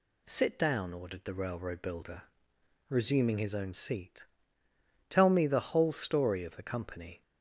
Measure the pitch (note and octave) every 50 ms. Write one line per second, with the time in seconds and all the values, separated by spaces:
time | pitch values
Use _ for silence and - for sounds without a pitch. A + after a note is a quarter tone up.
0 | _ _ _ _ _ - - - - - - - E3 D3+ C3+ G#2+ F#2 F2 F2 F2+
1 | F2+ F2 F#2 F2+ _ G#2 F#2 F#2 F#2+ F#2 F2+ E2+ F#2 F2+ F2+ F2 - F#2 F2 E2+
2 | E2+ - E2+ F2+ - _ _ _ _ _ _ _ _ _ _ _ _ _ C3+ B2
3 | A2+ A2 C#3+ C3+ B2 A#2 G#2+ G#2 A2 G2+ G#2 G2+ G2 F#2+ F2+ - - - B2+ G2+
4 | F2+ - _ - - _ _ _ _ _ _ _ _ _ _ _ _ _ _ _
5 | _ _ - F#3+ F#3+ F#3 F#3 F3+ D#3 C#3+ C#3 B2+ - - - E3 E3 D#3+ C#3+ -
6 | - - - D3 C3+ A#2 G2 F2+ F2 E2 - - - - - A#2+ G#2+ - - E2+
7 | E2+ E2+ F2+ - _ _ _ _